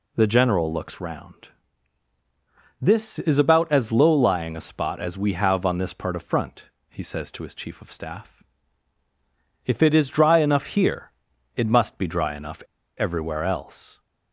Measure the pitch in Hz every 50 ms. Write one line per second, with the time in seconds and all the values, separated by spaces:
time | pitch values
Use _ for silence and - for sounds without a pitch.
0 | _ _ _ - 110 104 104 120 131 127 104 90 82 78 80 80 78 - - -
1 | 90 85 80 76 85 87 87 _ - - _ _ _ _ _ _ _ _ _ _
2 | _ _ _ _ _ _ _ _ _ _ _ _ _ _ _ _ 123 156 220 220
3 | - - - - - 165 143 139 139 143 160 165 165 - 151 139 117 - 113 117
4 | 147 165 160 147 123 101 92 87 82 82 80 82 - - - - 80 78 87 -
5 | 90 90 85 98 101 104 90 87 101 95 95 90 90 92 87 87 92 87 - -
6 | - 92 87 85 - _ - 143 87 69 _ - - _ _ _ _ _ _ -
7 | 90 - - 85 76 - - - 82 73 - - - 85 - - - - - -
8 | - 80 82 95 - _ _ _ _ _ _ _ _ _ _ _ _ _ _ _
9 | _ _ _ _ _ _ _ _ _ _ _ _ _ - 117 - 160 156 147 160
10 | 147 131 - 151 151 156 165 165 151 147 147 139 - - - 208 196 107 71 -
11 | - - _ _ _ _ _ _ _ _ _ - 117 110 113 123 110 - _ _
12 | 98 82 92 87 78 76 73 71 73 76 78 - - _ _ _ _ _ _ -
13 | 113 90 85 82 78 80 78 78 80 92 92 69 - - - - - - - _
14 | _ _ _ _ _ _